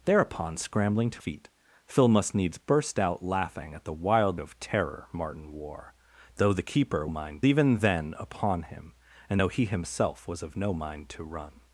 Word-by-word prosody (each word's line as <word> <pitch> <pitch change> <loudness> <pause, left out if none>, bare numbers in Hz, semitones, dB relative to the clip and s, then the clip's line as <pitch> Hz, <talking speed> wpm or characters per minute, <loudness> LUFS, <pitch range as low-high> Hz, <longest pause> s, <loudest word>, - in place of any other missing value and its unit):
Thereupon 175 - +2
scrambling 105 +4 +1
to 115 - -14
feet, 75 -4 -10 0.4
Phil 130 -3 +6
must 105 -4 +4
needs 90 -5 0
burst 150 -2 +1
out 90 -3 0
laughing 90 -4 -3
at 80 - -15
the 85 - -7
wild 95 +3 +2
of - - -11
terror - - -2
Martin 80 -2 -8
wore, 75 -1 -13 0.4
though 100 0 +4
the 90 -2 -1
keeper 140 - 0
mind 75 +1 -8
even 140 -4 +6
then 85 -8 +1
upon - - -3
him - - -17 0.4
and 100 -1 +3
though 95 -1 +4
he 125 +6 +1
himself 95 -7 -2
was 85 0 -7
of 80 -2 -11
no 100 +1 -1
mind 75 -2 -8
to - - -11
run. 80 -1 -12
90 Hz, 180 wpm, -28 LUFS, 80-105 Hz, 0.4 s, Phil